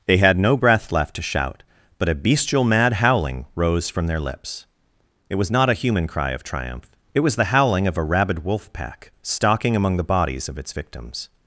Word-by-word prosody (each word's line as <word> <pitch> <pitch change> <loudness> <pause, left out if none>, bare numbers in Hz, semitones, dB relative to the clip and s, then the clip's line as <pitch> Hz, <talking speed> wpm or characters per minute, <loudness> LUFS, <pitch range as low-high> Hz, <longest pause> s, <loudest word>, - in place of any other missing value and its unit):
They 95 - +6
had 95 -1 +6
no 105 +9 +3
breath 115 -3 +3
left 80 -3 -1
to - - -7
shout, - - -4 0.4
but - - 0
a 80 - 0
bestial 140 - +2
mad 115 +1 +4
howling 110 - +1
rose 85 0 0
from 85 -2 -4
their 80 -1 -2
lips. 65 -4 -9 0.6
It - - -4
was 100 +1 -2
not 130 +2 +3
a - - +5
human 105 -8 -1
cry 75 -4 -4
of 65 - -7
triumph. 60 -1 -9 0.2
It - - +2
was 150 -5 +1
the 120 -1 +2
howling 120 -7 +3
of 90 - -3
a 80 - -1
rabid 90 0 0
wolf 100 0 -4
pack - - -12
stalking 110 +2 +1
among 95 -3 +1
the 90 - -2
bodies 85 -7 -1
of - - -12
its - - -10
victims. - - -11
95 Hz, 210 wpm, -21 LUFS, 80-115 Hz, 0.6 s, They